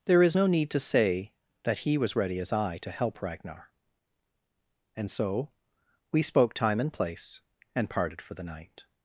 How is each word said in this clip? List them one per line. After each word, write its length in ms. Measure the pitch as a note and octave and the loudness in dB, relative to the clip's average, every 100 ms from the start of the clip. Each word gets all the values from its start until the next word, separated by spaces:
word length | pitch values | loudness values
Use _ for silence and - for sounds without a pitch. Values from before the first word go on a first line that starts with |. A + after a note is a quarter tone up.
There 180 | - F3+ | 4 6
is 140 | F3 | 6
no 120 | F#3 G3 | 4 4
need 240 | E3+ D3+ | 2 2
to 80 | C#3 | 0
say 540 | - B2+ G#2 F2+ G#2 _ _ _ | 2 4 4 0 -6 _ _ _
that 160 | A#2 G#2+ | -4 -2
he 180 | D3 D3 | 0 0
was 180 | A#2 | 0
ready 240 | A#2 F#2+ F2+ | 0 -2 -2
as 140 | F2+ | -2
I 240 | G#2+ G#2 E2+ | -2 -2 -6
to 120 | - | -10
help 300 | - A#2+ - | -4 -4 -4
Ragnar, 500 | F#2 E2 E2+ D#2 - _ _ _ _ _ _ _ _ _ _ _ _ | -10 -8 -12 -14 -20 _ _ _ _ _ _ _ _ _ _ _ _
and 160 | - G2+ | -8 -4
so 400 | - G#2 G2+ D3+ _ _ _ _ _ _ | -2 -2 -4 -6 _ _ _ _ _ _
we 100 | D#3 | -2
spoke 320 | D3+ C#3 A#2+ | 2 4 4
time 260 | - A2 G#2+ | 2 0 0
and 120 | D3 | -2
place, 500 | - F2 E2+ - - _ _ _ | -4 -6 -4 -8 -8 _ _ _
and 160 | B2 G#2+ | -4 -2
parted 320 | - E2+ D#2+ | -2 -2 -6
for 120 | - | -14
the 100 | F#2+ | -12
night. 420 | F2 D#2+ E2 - - _ | -10 -12 -16 -20 -20 _